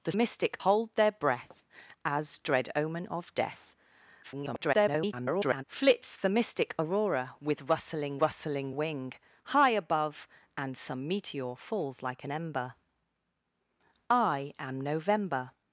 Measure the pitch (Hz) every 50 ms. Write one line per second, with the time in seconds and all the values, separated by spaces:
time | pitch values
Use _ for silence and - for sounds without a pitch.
0 | _ 165 165 208 240 214 - - 170 151 - - - 185 202 220 233 220 _ -
1 | 214 214 208 _ - 143 123 120 - - - - _ _ - - - - - _
2 | _ 156 143 147 156 - - - _ 160 143 127 123 - - 151 151 156 160 170
3 | 180 - 165 170 170 - _ - - - - - - - - _ _ _ _ _
4 | - - - - - - - 139 143 135 123 - - 160 131 110 107 127 143 151
5 | 165 - - 123 123 127 156 190 202 139 123 135 139 _ - - 269 277 - -
6 | - - - - - 190 196 233 233 - - - 160 - - - 160 156 185 208
7 | 214 202 156 127 127 127 - _ 143 147 147 - 139 131 160 156 - - - 156
8 | 143 143 143 139 156 151 - - - 151 139 139 139 135 131 139 151 160 156 135
9 | 131 127 - - _ _ _ _ _ - - 285 285 254 226 208 165 _ 165 156
10 | 151 151 147 - - _ - - _ _ _ - 139 135 131 - - - 139 127
11 | 135 151 185 202 - - - 139 127 123 123 - - - 226 208 156 135 127 -
12 | - 127 123 - - 139 143 156 170 165 143 131 123 127 - _ _ _ _ _
13 | _ _ _ _ _ _ _ _ _ _ _ _ _ _ _ _ _ _ _ _
14 | _ _ 240 247 226 180 147 139 139 143 - - 143 131 131 135 135 143 151 160
15 | 156 190 208 214 202 180 143 131 127 127 _ _ _ _